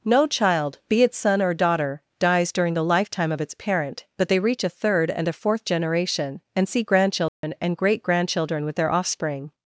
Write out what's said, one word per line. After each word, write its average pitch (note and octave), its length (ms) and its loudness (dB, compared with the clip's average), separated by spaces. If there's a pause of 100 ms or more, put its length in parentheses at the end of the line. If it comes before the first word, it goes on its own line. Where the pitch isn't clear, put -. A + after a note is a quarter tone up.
No B3 220 4
child, E3+ 540 0 (100)
be A3 140 4
it A#3+ 100 2
son G3+ 300 0
or F3+ 100 0
daughter, E3 480 0 (160)
dies F3 340 2
during F3 220 0
the E3 100 0
lifetime E3+ 480 0
of D3+ 100 -4
its D3+ 120 -6
parent, E3 540 -4 (100)
but F#3 120 0
they F#3+ 100 2
reach A3+ 240 -2
a F3+ 60 -2
third E3+ 420 0
and E3 160 -2
a E3 60 -2
fourth G#3+ 300 -2
generation, E3 800 -2 (140)
and F#3+ 140 0
see A#3+ 140 0
grandchildren F#3 760 0
and F3 160 -2
great G3+ 260 0
grandchildren E3 600 -2
with D3+ 120 -6
their D#3+ 160 0
offspring. D3+ 600 -4 (160)